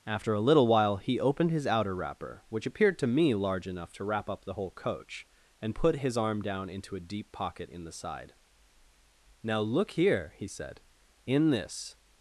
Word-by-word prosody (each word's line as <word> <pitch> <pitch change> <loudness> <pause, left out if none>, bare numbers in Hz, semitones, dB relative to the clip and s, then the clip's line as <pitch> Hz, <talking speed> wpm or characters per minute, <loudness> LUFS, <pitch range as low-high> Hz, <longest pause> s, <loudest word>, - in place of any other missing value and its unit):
After 110 +1 -1
a 105 - 0
little 145 +3 +8
while 105 -3 +5
he 120 +5 -1
opened 165 +6 +3
his 155 -4 -1
outer 105 -4 +1
wrapper, 90 -2 -8
which 110 +1 -5
appeared 190 - +4
to 140 - +1
me 125 +1 +4
large 95 -2 -2
enough 90 -3 -9
to - - -10
wrap 105 -1 -2
up - - -7
the - - -8
whole - - -6
coach, - - -7 0.3
and 110 0 -4
put 165 +1 +3
his 135 -4 -2
arm 110 -2 0
down 95 -2 -5
into 95 +1 -10
a 95 - -8
deep 105 +5 -10
pocket - - -7
in 85 0 -14
the 80 - -13
side. - - -10 1.1
"Now, 110 -1 0
look 130 - 0
here!" 425 +6 +2
he - - -8
said. - - -11 0.4
"In 145 +5 +4
this 130 -7 -2
110 Hz, 195 wpm, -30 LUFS, 100-135 Hz, 1.1 s, little